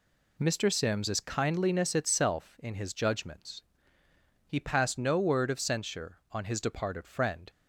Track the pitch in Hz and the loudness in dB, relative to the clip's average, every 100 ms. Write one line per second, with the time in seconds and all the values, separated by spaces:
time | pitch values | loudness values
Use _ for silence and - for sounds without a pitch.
0 | _ _ _ _ 147 - 208 - 120 107 | _ _ _ _ 0 4 2 4 2 2
1 | 107 98 - - 139 170 185 180 175 160 | 0 -2 -2 0 0 2 2 2 2 0
2 | - - 123 80 - - 120 101 98 - | 0 2 2 2 -6 -12 -8 -6 -6 0
3 | 110 110 - 76 - - _ _ _ _ | 2 0 -6 -14 -14 -18 _ _ _ _
4 | _ _ _ _ _ 143 - 143 127 - | _ _ _ _ _ -6 0 2 2 0
5 | 127 165 190 135 127 131 - 117 - 92 | 0 2 4 2 2 -2 -2 -2 -2 -10
6 | 82 - _ 110 98 113 113 - 101 87 | -10 -14 _ -8 -4 -2 -2 -2 -4 -6
7 | - - 123 82 87 _ | -8 -2 -2 -2 -14 _